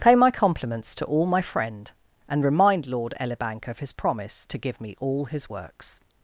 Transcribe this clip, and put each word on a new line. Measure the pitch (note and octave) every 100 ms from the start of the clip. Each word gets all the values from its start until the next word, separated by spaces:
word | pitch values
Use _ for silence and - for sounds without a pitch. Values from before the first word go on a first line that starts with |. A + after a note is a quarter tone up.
Pay | A#3
my | B3 B3+
compliments | - G3 D#3+ B2 A#2 -
to | -
all | - D3+ F3
my | F3+
friend, | F3+ - A2+ G#2+ G2+ _ _ _ _
and | D3
remind | C#3 D#3 G3+ F#3+ C3
Lord | B2 A#2 -
Elibank | B2 A#2+ A#2 A2 -
of | A#2
his | C#3
promise | - F#3 A#2 G#2 - -
to | A#2+
give | C3+ -
me | G#3 -
all | C3+ C#3
his | C#3 D3+ -
works. | G2+ F2 - - - _ _